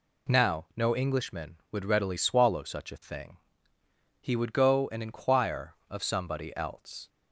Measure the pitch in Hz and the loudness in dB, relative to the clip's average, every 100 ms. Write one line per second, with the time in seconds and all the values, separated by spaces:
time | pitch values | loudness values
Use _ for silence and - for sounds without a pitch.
0 | _ _ - 127 110 80 - - 117 127 | _ _ 2 4 4 0 -6 0 0 2
1 | 135 131 - 87 78 82 _ 104 98 107 | 0 0 -2 -8 -10 -14 _ -6 2 2
2 | 95 90 - 123 120 82 67 76 - - | 2 -2 2 6 6 4 -4 -8 -8 -14
3 | - 71 69 87 _ _ _ _ _ _ | -10 -10 -10 -18 _ _ _ _ _ _
4 | _ _ - 120 117 135 131 135 135 113 | _ _ -4 -2 0 4 4 4 0 -6
5 | 113 - - 131 104 71 71 _ _ 104 | -8 -6 2 2 2 -4 -8 _ _ -6
6 | - 98 90 78 78 - 80 - - - | -2 -4 -2 -6 -6 -6 -6 -6 -16 -16
7 | - _ _ | -16 _ _